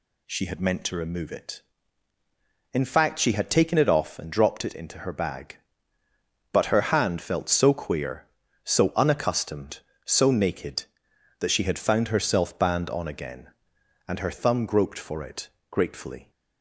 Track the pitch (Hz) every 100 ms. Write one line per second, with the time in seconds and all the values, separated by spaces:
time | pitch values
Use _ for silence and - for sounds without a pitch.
0 | _ _ _ - 85 85 92 92 - 90
1 | 82 87 76 - - - _ _ _ _
2 | _ _ _ _ _ _ _ 127 127 160
3 | 156 - 127 101 - 165 165 165 120 78
4 | - - 80 104 107 - 101 - 82 -
5 | 92 82 82 67 69 - _ _ _ _
6 | _ _ _ _ _ 98 - 107 - 156
7 | 110 85 - 85 - - 139 139 - 82
8 | 69 65 _ _ _ _ - - 95 -
9 | 143 147 - - - 73 69 - _ _
10 | - - 139 120 95 87 71 67 - _
11 | _ _ _ _ 90 - 95 82 - 110
12 | 110 104 - 101 85 - 90 87 87 85
13 | 80 73 65 64 65 _ _ _ _ _
14 | - 90 95 - 123 123 113 104 95 -
15 | - 78 67 - - _ _ - 90 -
16 | - 64 - _ _ _